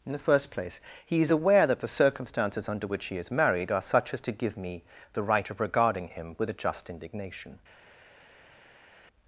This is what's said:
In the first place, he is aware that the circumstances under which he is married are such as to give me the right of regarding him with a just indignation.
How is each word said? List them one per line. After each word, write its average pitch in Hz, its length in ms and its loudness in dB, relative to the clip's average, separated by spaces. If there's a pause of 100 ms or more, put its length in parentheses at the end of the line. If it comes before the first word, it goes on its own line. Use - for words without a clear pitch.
In 135 80 -6
the 147 40 -6
first 143 320 4
place, 90 300 -8 (260)
he 165 160 2
is 151 80 4
aware 165 380 6
that 127 120 2
the - 80 -6
circumstances 117 800 0
under 104 200 -4
which 98 180 -4
he 98 120 -6
is 87 120 -6
married 110 420 2
are 95 100 2
such - 320 2
as 131 80 -8
to - 100 -4
give 104 260 -4
me 90 260 -8 (300)
the 113 80 -4
right 104 280 2
of 104 100 -10
regarding 107 500 0
him 82 280 -12
with 110 140 -2
a 110 40 -6
just - 380 -4
indignation. 87 680 -12 (1700)